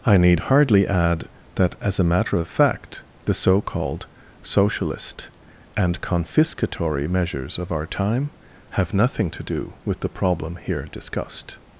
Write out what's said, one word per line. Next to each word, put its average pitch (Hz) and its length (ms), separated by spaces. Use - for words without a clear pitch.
I 104 140
need 87 240
hardly 131 460
add 85 420
that 92 240
as 101 200
a 95 40
matter 90 340
of 85 100
fact - 560
the 101 100
so 95 260
called" 82 460
Socialist" - 880
and 87 240
confiscatory 82 1040
measures 87 520
of 87 120
our 78 140
time 117 460
have 98 240
nothing 101 360
to - 120
do 73 320
with 98 160
the - 80
problem 85 480
here 76 300
discussed. - 760